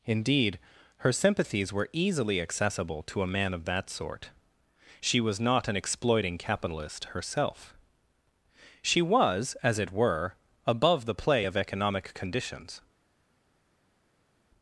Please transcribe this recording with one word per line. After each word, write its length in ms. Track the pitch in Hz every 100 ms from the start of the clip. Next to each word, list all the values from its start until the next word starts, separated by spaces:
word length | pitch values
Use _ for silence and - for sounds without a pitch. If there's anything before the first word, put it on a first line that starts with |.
Indeed, 540 | - 110 113 143 107 87 - - - _
her 140 | 131
sympathies 600 | 123 196 208 - 107 95
were 180 | 98 104
easily 480 | 160 190 160 107 95
accessible 600 | 82 - 104 - 85 78
to 180 | - 104
a 60 | 92
man 260 | 98 98
of 120 | 90
that 240 | 82 90 -
sort. 400 | - 78 - - - _ _ _ _ - -
She 200 | - 127
was 180 | 110 101
not 300 | 117 127 -
an 80 | 98
exploiting 600 | - - 120 113 95 87
capitalist 680 | - 104 92 80 76 -
herself; 680 | - 90 - - 135 - - - _ _ _ _ _ _ _ _ - -
she 200 | - 175
was, 560 | 170 233 147 92 127 -
as 160 | 127 107
it 140 | 92
were, 440 | 95 117 82 92 - _ _
above 400 | - 117 156 165
the 140 | 117 104
play 280 | - 131
of 120 | 95 98
economic 560 | - 98 101 98 -
conditions. 680 | - 92 87 - - 82 - _ _ _ _ _ _ _ _ _ _ _ _ _ _ _ _ _ _